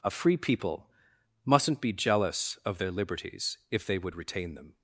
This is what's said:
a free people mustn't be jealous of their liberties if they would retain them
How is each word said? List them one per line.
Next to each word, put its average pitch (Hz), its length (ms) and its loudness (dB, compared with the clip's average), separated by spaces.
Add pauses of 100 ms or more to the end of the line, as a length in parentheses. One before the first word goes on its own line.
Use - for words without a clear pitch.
a 101 60 -2
free 170 280 2
people - 520 -2 (560)
mustn't 143 360 4
be 110 120 0
jealous 104 720 2
of 104 120 -2
their 92 140 -2
liberties - 640 -6 (120)
if - 160 -2
they 98 120 0
would 87 180 -4
retain 85 400 -6
them 71 200 -18 (100)